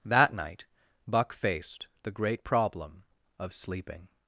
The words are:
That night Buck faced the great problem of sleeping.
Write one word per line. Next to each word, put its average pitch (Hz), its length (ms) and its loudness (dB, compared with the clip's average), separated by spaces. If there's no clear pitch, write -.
That 127 280 6
night 85 320 -8
Buck 113 260 2
faced - 540 -4
the 107 80 -6
great 107 320 -2
problem 95 600 0
of 92 140 -6
sleeping. 92 560 -8